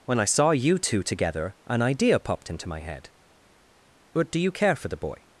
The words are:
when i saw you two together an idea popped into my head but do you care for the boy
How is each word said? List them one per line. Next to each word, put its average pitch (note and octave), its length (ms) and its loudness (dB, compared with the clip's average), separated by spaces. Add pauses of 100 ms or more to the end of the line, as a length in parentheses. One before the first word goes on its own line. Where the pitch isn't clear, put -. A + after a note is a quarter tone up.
when B2 140 2
i G#2+ 60 4
saw D3 260 4
you D3+ 260 2
two G#2 260 -2
together E2+ 520 -2 (120)
an A#2+ 140 0
idea C#3 380 2
popped - 300 -6
into E2 180 -8
my D#2+ 120 -8
head D#2 300 -12 (1040)
but D#3+ 180 0
do E3 80 -2
you F#3 120 2
care F#3+ 240 2
for - 120 -10
the - 100 -6
boy - 280 -10 (160)